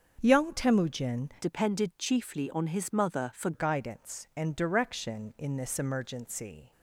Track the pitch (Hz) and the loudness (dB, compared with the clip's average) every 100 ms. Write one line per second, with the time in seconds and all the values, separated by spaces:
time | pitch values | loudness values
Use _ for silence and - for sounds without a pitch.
0 | _ - 226 277 320 - 254 214 165 - | _ 0 6 6 6 0 4 6 4 0
1 | 127 120 139 - 180 - 214 190 202 - | -2 -2 -4 -4 -6 0 0 2 -2 -2
2 | - 254 - 160 139 160 160 190 185 208 | 0 0 0 -4 -2 0 0 -2 0 0
3 | 196 135 123 - 185 156 156 147 120 107 | 2 0 -4 -4 -4 0 0 0 -4 -12
4 | - - - - 156 147 170 202 247 - | -12 -14 -12 -4 -4 0 2 2 0 -4
5 | - 110 107 - 143 135 127 - 139 135 | -6 -8 -10 -8 -6 -4 -4 -4 -2 -4
6 | 123 123 117 - 110 76 67 _ | -6 -10 -10 -10 -10 -14 -20 _